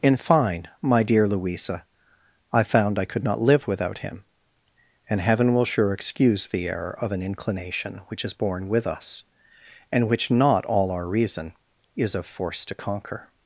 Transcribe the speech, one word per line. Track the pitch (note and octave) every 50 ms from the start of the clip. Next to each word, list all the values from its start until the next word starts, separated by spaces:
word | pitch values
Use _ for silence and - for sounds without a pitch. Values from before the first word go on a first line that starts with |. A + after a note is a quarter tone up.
| -
In | C#3 C3+
fine, | B2 - - E3+ D#3 B2+ G2 F2 E2+ E2 - - _
my | - C3+ B2 A#2 A2
dear | A2 A2+ A2 G#2+
Louisa, | G2+ G2+ F#2+ F2+ F#2 F2 F2 - - F#2 E2+ - _ _ _ _ _ _ _ _ _ _ _ _ _
I | - A#2 G#2+
found | - - A2+ G#2 G#2 G#2
I | G2+ F#2+
could | - - A2 -
not | - G#2 A2+
live | A2+ B2+ C#3+ C#3+ -
without | - G2 - - F#2 G2 -
him; | - G#2 - G2 - _ _ _ _ _ _ _ _ _ _ _ _ _ _ _ _
and | - G#2+ G2
heaven | F2+ A2+ A2+ A2 B2 B2 A#2+
will | B2 A#2+
sure | - - - G#2+ G2 G2
excuse | - - - - - C#3 B2 G#2 G2 -
the | - - F#2 F2
error | F2 F2+ F2 E2+ F2+ - -
of | A#2+ G2+
an | G2+ F2+
inclination | F#2 F#2+ G2 - - - G2+ F#2 F2+ F2+ - - - G2+ F#2+ G2 -
which | - A2 - -
is | G2+ -
born | - A2+ G2+ F2+ F2+ F#2+
with | F#2+ G#2+ A#2 A2
us, | F2+ D#2+ - - - - - - _ _ _ _ _ _ - - - - - _ _
and | - B2 A#2+ G#2+
which | A#2 - - -
not | C3 A#2+ C3+ C#3+ A#2+ F#2 -
all | - A2 G2+ F#2+ F#2
our | F2+ F2 F2
reason | F2 G2 A2+ A#2 G#2 - - D#2+ D#2+ - _ _ _ - _ _ _ _
is | - B2+ G2+ -
of | F#2+ E2+
force | - - - F#2+ E2+ - - -
to | - G2
conquer. | - - - G2+ G2+ - - G2+ G2 - _ _ _ _